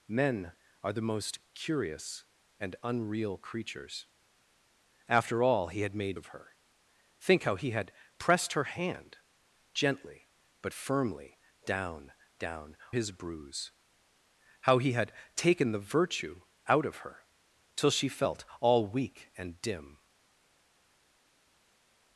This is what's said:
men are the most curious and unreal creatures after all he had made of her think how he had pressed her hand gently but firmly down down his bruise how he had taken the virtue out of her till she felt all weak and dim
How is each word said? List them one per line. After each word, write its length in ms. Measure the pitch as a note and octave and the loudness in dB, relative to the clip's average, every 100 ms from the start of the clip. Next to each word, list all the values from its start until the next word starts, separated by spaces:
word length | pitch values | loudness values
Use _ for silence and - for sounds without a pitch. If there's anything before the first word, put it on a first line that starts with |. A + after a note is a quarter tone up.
| - | -2
men 460 | A2+ C#3+ A2+ E2+ - _ _ | 2 2 0 -6 -14 _ _
are 100 | G2+ | -4
the 80 | G#2+ | -2
most 380 | A2+ G#2+ - - _ | -2 -2 -4 -10 _
curious 720 | - - D3+ F2+ D2 - - - _ _ _ | -10 -2 -2 -2 -6 -10 -12 -16 _ _ _
and 160 | G2 - | -8 -6
unreal 540 | A#2 A#2+ G#2+ G#2+ G#2+ F#2 | -4 -2 -2 -2 -2 -4
creatures 680 | - A#2 G#2+ - C#2 - - _ _ _ _ _ _ _ _ _ - | -8 -8 -8 -12 -12 -14 -16 _ _ _ _ _ _ _ _ _ 4
after 360 | A#2 - A#2 | 4 4 4
all 240 | B2 A2+ E2+ | 4 4 2
he 140 | G2+ | -2
had 140 | G2+ | -2
made 240 | G#2 G2 F2 | -2 -4 -6
of 100 | - | -12
her 260 | - - _ _ _ _ _ _ _ | -18 -20 _ _ _ _ _ _ _
think 240 | - F#3 | 4 6
how 120 | - G2 | 6 0
he 140 | C#3 | 0
had 220 | A2 G2 - - _ | -2 -4 -12 -20 _
pressed 360 | - F3 - | 4 6 4
her 100 | D#3 | -2
hand 540 | C3+ - F3+ G2 - - _ _ _ _ _ | -2 -4 -4 -6 -12 -20 _ _ _ _ _
gently 480 | - C#3+ C3+ - - _ _ _ _ | 0 2 2 -6 -18 _ _ _ _
but 140 | - | -8
firmly 640 | - - C#3 A#2+ D2 C2+ - _ _ | -8 -2 0 0 -2 -12 -20 _ _
down 480 | - F#2+ F#2 D#2+ C#2+ - - _ | -4 -2 -2 -6 -12 -20 -20 _
down 380 | F2+ D#2+ D2+ D#2 - | -6 -6 -12 -18 -4
his 200 | B2 G#2 | -4 -4
bruise 600 | F2+ F2 E2 C#2 - - _ _ _ _ _ _ _ - - | -6 -10 -8 -10 -12 -12 _ _ _ _ _ _ _ -20 -2
how 160 | - B2+ | 4 4
he 140 | C3+ | 4
had 200 | B2 G#2 - - - | 0 -2 -6 -10 0
taken 360 | - - B2+ | 2 4 2
the 80 | G#2+ | 0
virtue 640 | G2+ D3 F3 - D2+ F2 - _ - | 0 0 2 -2 -8 -12 -20 _ 4
out 180 | C#3 B2+ | 4 4
of 120 | - | -6
her 260 | - - _ _ _ _ _ - | -14 -16 _ _ _ _ _ 2
till 140 | D3 | 4
she 180 | - C3+ | 4 -2
felt 380 | - A2 - - - | 0 -2 -2 -12 2
all 260 | A#2+ A#2+ G#2 | 6 6 4
weak 440 | A#2+ - - - - | -2 -4 -8 -20 -12
and 240 | F2+ E2+ | -12 -6
dim 400 | A#2 F2+ C#2+ D2 _ _ _ _ _ _ _ _ _ _ _ _ _ _ _ _ _ _ _ _ _ | -6 -6 -10 -20 _ _ _ _ _ _ _ _ _ _ _ _ _ _ _ _ _ _ _ _ _